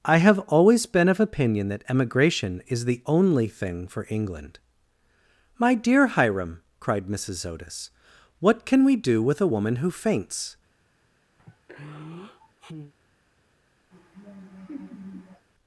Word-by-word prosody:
I 160 - +4
have 200 +4 +6
always 200 +6 +4
been 175 -1 +3
of 190 - +1
opinion 120 - -1
that 100 +1 -8
emigration 130 - 0
is 120 -2 -5
the 125 0 -3
only 155 -6 +2
thing 90 -3 -9
for 110 +2 -11
England." 95 -9 -8 1.0
"My 245 +1 +3
dear 250 +4 +4
Hiram," 95 - -1 0.2
cried 100 -2 -4
Missus 95 -3 -7
Otis, 85 -2 -12 0.5
"what 220 +4 +2
can 265 0 +4
we 270 0 +5
do 120 - 0
with 145 - -1
a 190 - +1
woman 110 +6 -3
who 180 - -1
faints?" 210 +4 -5
130 Hz, 110 wpm, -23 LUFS, -, 1.0 s, have